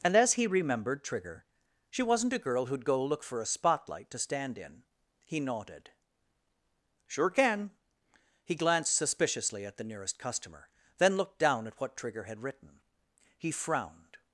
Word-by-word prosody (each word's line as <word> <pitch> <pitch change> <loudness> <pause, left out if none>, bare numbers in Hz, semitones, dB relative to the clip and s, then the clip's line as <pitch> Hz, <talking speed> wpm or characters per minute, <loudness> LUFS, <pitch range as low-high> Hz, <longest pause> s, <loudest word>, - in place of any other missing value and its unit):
And 175 +3 +4
as 240 +2 +9
he 240 -1 +2
remembered 140 - 0
Trigger, - - -7 0.4
she - - -2
wasn't 240 +1 +3
a 255 - +1
girl 125 - -1
who'd 135 -2 -4
go 130 0 +3
look 150 +2 -2
for 120 -3 -5
a - - -7
spotlight - - +1
to - - -10
stand 135 -4 -3
in. - - -15 0.4
He 160 - -3
nodded. 125 -7 -6 1.1
"Sure - - +1
can!" 205 -2 +3 0.7
He 175 - -2
glanced 165 -1 +4
suspiciously 100 -1 +1
at 100 0 -12
the - - -8
nearest 100 -4 -5
customer, - - -7 0.3
then 190 +2 +6
looked 195 0 -3
down 135 -8 +3
at 110 - -14
what 135 - -5
Trigger 115 -2 -7
had 110 0 -12
written. 135 - -10 0.6
He 165 - -4
frowned. 85 - -4
140 Hz, 165 wpm, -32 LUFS, 115-190 Hz, 1.1 s, as